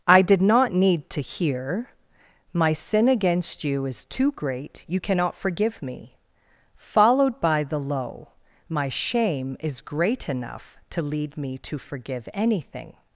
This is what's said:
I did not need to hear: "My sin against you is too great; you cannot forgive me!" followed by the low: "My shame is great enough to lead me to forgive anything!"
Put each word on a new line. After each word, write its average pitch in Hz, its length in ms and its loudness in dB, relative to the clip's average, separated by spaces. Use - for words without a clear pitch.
I 185 140 10
did 185 200 4
not 226 320 4
need 180 380 2
to 147 100 -4
hear: 143 680 -4
"My 160 200 2
sin 214 340 2
against 180 560 0
you 139 220 -2
is 131 200 -8
too 277 260 0
great; 135 560 -8
you 185 120 -2
cannot 180 360 0
forgive 202 460 -2
me!" 127 320 -10
followed 254 640 4
by 156 240 2
the 147 160 -4
low: 135 500 -6
"My 143 220 -2
shame 139 680 -2
is 147 220 -6
great 175 460 -2
enough 120 500 -6
to - 120 -2
lead 147 360 -4
me 135 220 -6
to - 180 -8
forgive 127 560 -10
anything!" 185 600 -4